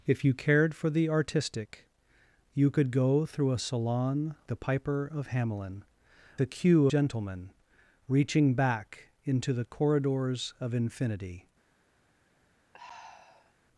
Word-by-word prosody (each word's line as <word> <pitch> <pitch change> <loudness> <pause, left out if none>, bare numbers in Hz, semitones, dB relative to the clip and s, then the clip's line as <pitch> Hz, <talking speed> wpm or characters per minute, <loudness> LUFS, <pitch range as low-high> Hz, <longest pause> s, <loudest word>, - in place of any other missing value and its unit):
If 135 0 +1
you 135 - +6
cared 150 +4 +4
for 160 +2 -2
the 160 +1 +1
artistic 155 -8 -2 0.7
you 140 0 +4
could 140 -2 +1
go 135 +4 +3
through 140 -3 -1
a 125 - -1
salon 125 +7 -2
the 120 - -6
Piper 140 +3 -3
of 145 -4 -7
Hamelin 100 -5 -5 0.6
a 135 - +3
queue 165 -4 +5
gentlemen 110 -10 -1 0.6
reaching 140 +1 +4
back 120 -5 -2
into 135 0 -1
the 120 -2 -3
corridors 135 -3 0
of 125 -1 -5
infinity. 105 -7 -5
135 Hz, 115 wpm, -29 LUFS, 120-145 Hz, 0.7 s, you